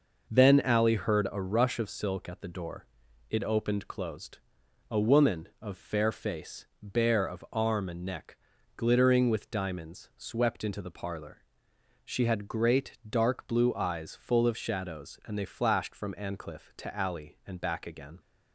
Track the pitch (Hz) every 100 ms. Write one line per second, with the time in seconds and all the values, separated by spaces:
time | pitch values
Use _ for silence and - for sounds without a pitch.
0 | _ _ _ 107 131 139 127 117 117 110
1 | - 107 98 98 92 110 123 - 107 -
2 | 101 95 - 87 92 90 82 80 _ _
3 | _ _ _ 110 104 110 - 104 - -
4 | 87 76 - - _ _ _ _ _ 110
5 | 110 143 139 85 80 _ 110 92 - 104
6 | 110 - 110 82 - - - _ 104 117
7 | 117 110 85 90 - 110 113 110 92 85
8 | 92 82 - - _ _ _ - 117 123
9 | 127 127 123 110 - 107 95 92 80 87
10 | - _ - 110 120 - 107 101 90 -
11 | 90 82 76 - _ _ _ _ _ _
12 | - - 117 110 104 110 117 131 - -
13 | 107 117 113 127 - 117 120 104 92 85
14 | 80 - - 120 120 113 - 95 90 78
15 | 73 - - 104 98 - 120 101 - -
16 | 101 90 101 98 - 78 - - - 104
17 | 95 85 73 _ - 92 90 82 87 78
18 | 71 85 _ _ _